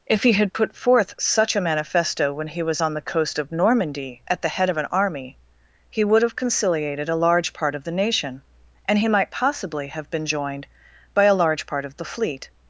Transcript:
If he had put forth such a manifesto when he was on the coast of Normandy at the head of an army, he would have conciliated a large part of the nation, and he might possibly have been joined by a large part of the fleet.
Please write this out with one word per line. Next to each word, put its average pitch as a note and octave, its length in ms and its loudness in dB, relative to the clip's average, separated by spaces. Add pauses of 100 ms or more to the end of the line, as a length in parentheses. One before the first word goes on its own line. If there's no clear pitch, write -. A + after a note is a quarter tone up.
If G#3+ 160 2
he B3 80 6
had G3+ 220 2
put G#3+ 220 -2
forth B3 440 2
such - 360 0
a G#3 60 0
manifesto D#3 720 0
when D#3 140 -6
he D#3+ 160 -6
was D#3+ 180 -2
on D#3+ 140 0
the D3+ 100 -6
coast - 340 -2
of D3 140 -4
Normandy D#3+ 760 0
at F3+ 140 -2
the E3+ 60 -2
head F#3+ 220 0
of D#3+ 80 -2
an D3+ 140 -2
army, D#3 480 -2 (500)
he G#3+ 140 0
would G#3+ 180 4
have A#3 140 -2
conciliated D3+ 720 -2
a E3 140 0
large E3+ 300 2
part D3 220 -2
of C#3 80 -8
the E3+ 160 -4
nation, E3+ 440 -2 (440)
and G#3 140 2
he A3 100 2
might G#3 240 2
possibly D#3 560 -4
have D3+ 220 -10
been D#3 160 -4
joined C#3+ 420 -4 (460)
by G3+ 100 6
a G3+ 160 6
large D#3+ 260 2
part C#3+ 200 -4
of C#3 100 -12
the E3+ 80 -10
fleet. E3+ 460 -6 (200)